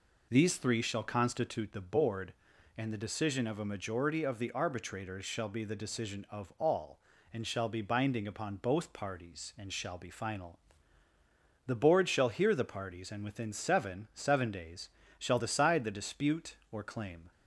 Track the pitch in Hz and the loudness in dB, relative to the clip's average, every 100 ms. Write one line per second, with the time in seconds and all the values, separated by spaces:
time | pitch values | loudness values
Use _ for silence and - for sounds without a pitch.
0 | _ _ _ 120 175 - 127 117 117 117 | _ _ _ 6 6 4 2 2 2 -2
1 | 110 120 120 - 117 - 107 104 90 147 | 2 2 2 2 -2 -2 -6 -8 0 2
2 | 139 98 90 - _ _ - - 110 107 | 4 0 -8 -14 _ _ -16 -8 -6 -4
3 | 107 - 156 131 113 104 104 101 101 117 | -6 0 0 2 -2 -2 -4 -4 -2 0
4 | 147 160 143 113 117 123 170 123 - 95 | 0 0 -2 -2 -4 0 -2 -2 -6 -8
5 | 92 95 - - 107 110 104 104 107 - | -8 -8 -6 -4 -2 -4 -4 -6 -6 -6
6 | 110 101 - 104 98 - 160 104 76 - | -6 -6 -10 -12 -12 -2 0 0 -4 -16
7 | _ _ _ 117 110 123 113 113 101 117 | _ _ _ -8 -4 -2 0 -2 0 2
8 | 139 120 104 98 107 98 120 151 - - | 4 2 -4 -6 -8 -2 2 2 0 -8
9 | 101 87 87 - - - 98 - 101 90 | -8 -8 -14 -14 -14 -12 -8 -6 -6 -8
10 | 90 - 110 104 87 90 _ _ _ _ | -12 -6 -4 -4 -10 -16 _ _ _ _
11 | _ _ _ _ _ _ - 117 147 185 | _ _ _ _ _ _ -6 6 8 8
12 | 185 - 123 104 208 170 117 101 98 87 | 6 4 2 4 2 4 0 -4 -8 -10
13 | 95 107 104 - 110 101 - 185 98 92 | -10 -8 -8 -6 -6 -4 2 2 2 -8
14 | 107 - - 143 120 98 82 87 - _ | -12 -6 2 2 2 -2 -10 -14 -16 _
15 | - - - 123 113 - 147 170 107 101 | -20 -10 0 2 2 4 4 4 0 -4
16 | - - 143 160 - - _ 110 98 - | -8 -2 0 0 -6 -18 _ -10 -8 -6
17 | 101 85 85 _ | -8 -10 -18 _